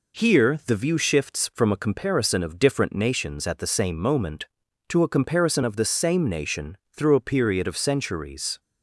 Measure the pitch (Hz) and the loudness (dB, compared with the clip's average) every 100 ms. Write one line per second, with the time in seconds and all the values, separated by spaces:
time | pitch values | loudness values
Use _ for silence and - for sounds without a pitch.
0 | _ - 233 170 117 151 - 104 135 165 | _ 0 4 6 6 2 -2 0 0 0
1 | - 143 - - - - 113 101 107 98 | 2 0 0 -6 -6 0 2 2 -2 -4
2 | 196 180 110 98 85 87 135 - 101 95 | -2 0 0 -2 -4 2 2 2 -2 0
3 | 113 127 76 73 85 87 90 - 95 80 | -2 -2 -6 -6 -6 -6 -4 -2 -2 -2
4 | 104 147 85 76 - _ _ _ _ 175 | 0 0 -2 -8 -14 _ _ _ _ 0
5 | 165 - 131 170 170 147 120 104 107 - | 2 0 0 0 0 0 -2 -2 -2 0
6 | 170 180 143 80 73 - 76 90 _ - | 0 0 0 -2 -4 -6 -8 -14 _ -2
7 | 151 139 - 135 117 92 90 - - 143 | 2 2 2 0 2 2 -2 -2 -2 -2
8 | - 85 73 67 - - _ _ | -4 -8 -10 -10 -10 -10 _ _